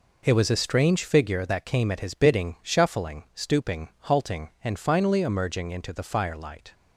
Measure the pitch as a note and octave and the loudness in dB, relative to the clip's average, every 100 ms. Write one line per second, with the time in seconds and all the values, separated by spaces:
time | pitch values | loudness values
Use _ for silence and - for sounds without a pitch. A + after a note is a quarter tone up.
0 | _ _ - A2+ G#2+ A2+ - B2 D#3 F3+ | _ _ 2 4 4 0 2 2 4 2
1 | - D3+ G#2 F#2 F#2 F#2 - B2+ A2 F#2 | 4 2 4 -2 -2 -4 -2 0 0 -2
2 | F#2+ - C#3+ A2 F2 - - - E3+ - | -6 4 4 4 -4 -8 -4 2 2 0
3 | E2 D2+ - - - D3 - E2 D#2 _ | -6 -10 -16 -14 -2 -2 0 -8 -10 _
4 | - C#3+ - E2+ D#2 _ A#2+ G2+ - E3 | 0 0 0 -8 -8 _ -6 -4 0 2
5 | G3 G3 D#3+ G2 F#2 F#2 F2 F2+ - F2+ | 2 0 0 -2 -2 -4 -6 -8 -8 -10
6 | - A2+ F2+ D#2+ D#2 D#2+ - _ _ | -4 -2 -2 -6 -14 -16 -20 _ _